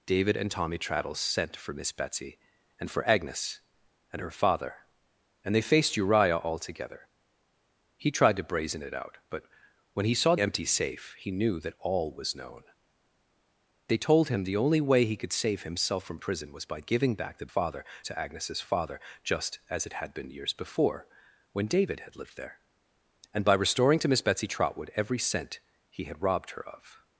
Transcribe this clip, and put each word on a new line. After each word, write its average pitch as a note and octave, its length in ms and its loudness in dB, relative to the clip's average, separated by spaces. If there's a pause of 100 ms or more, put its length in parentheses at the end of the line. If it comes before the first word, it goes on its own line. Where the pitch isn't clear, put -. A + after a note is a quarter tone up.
David F#2+ 300 2
and G2+ 140 -2
Tommy E2+ 280 -2
Traddles D2+ 420 -4
sent - 360 -2
for - 180 -10
Miss C#2+ 180 -6
Betsy - 480 -8 (400)
and E2 100 -8
for - 180 -2
Agnes E2+ 540 0 (500)
and D#2 100 -8
her D2 100 -6
father, E2+ 460 2 (680)
and G2+ 100 2
they A2+ 60 8
faced - 340 4
Uriah G2 420 6
all D#2+ 220 -2
together. - 480 -10 (880)
He D3 140 0
tried A2+ 260 6
to F#2+ 60 -4
brazen D#2+ 380 -2
it C#2 120 -8
out, - 240 -8 (120)
but D#2 140 -6 (500)
when G2+ 120 0
he A2+ 80 2
saw E3 260 4
empty F#2+ 260 0
safe - 520 -2
he G2 140 -6
knew F#2+ 280 2
that D#2+ 200 -6
all F2 320 0
was C#2+ 240 -8
known. B1+ 280 -14 (1200)
They A2+ 100 2
told D#3 300 4
him G2+ 160 0
the F#2+ 120 0
only D3+ 260 2
way C3 240 6
he G#2+ 100 -2
could - 160 -8
save G#2 300 -2
himself F2 420 -2
from E2 140 -10
prison D2 340 -6
was D2+ 140 -12
by D#2 160 -6
giving A#2+ 320 2
back F2 240 -8
the E2 80 -10
father E2 380 -2 (220)
to - 140 -8
Agnes's D#2 420 -6
father, D#2 380 -2 (240)
just - 380 -4 (100)
as F2 160 -4
it - 80 -12
had D#2 180 -8
been C2+ 180 -10
years C#2 220 -8
before, F#2 540 0 (460)
when G2+ 140 0
David E3 340 0
had - 160 -18
lived - 200 -14
there, - 220 -14 (760)
and G#2 120 -2
by G2+ 100 8
restoring B2+ 460 4
to D3 80 0
Miss C3 120 4
Betsy G2+ 280 0
Trotwood D#2 480 -2
every G#2+ 220 0
cent - 420 -4 (280)
he - 160 -8
had D#2 160 -10
robbed F#2 300 0
her - 180 -10
of. - 320 -20 (200)